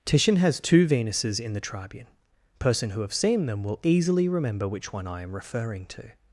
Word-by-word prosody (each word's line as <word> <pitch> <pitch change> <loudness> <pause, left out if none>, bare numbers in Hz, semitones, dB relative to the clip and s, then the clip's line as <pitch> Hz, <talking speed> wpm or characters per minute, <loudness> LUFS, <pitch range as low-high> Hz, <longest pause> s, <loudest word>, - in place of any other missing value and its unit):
Titian 185 +7 +5
has 175 -5 +3
two 175 0 +6
Venuses 115 - 0
in 115 -2 -8
the 100 - -5
Tribune; 100 +6 -11 0.5
person 120 -3 0
who 110 +3 -5
have 100 -2 -7
seen 210 -2 +2
them 105 -5 -5
will 105 +1 -6
easily 175 +2 +3
remember 120 - -2
which 100 +1 -8
one 95 -3 -8
I 90 0 -9
am 90 +2 -11
referring 110 -2 -7
to. - - -15
115 Hz, 200 wpm, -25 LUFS, 100-165 Hz, 0.5 s, two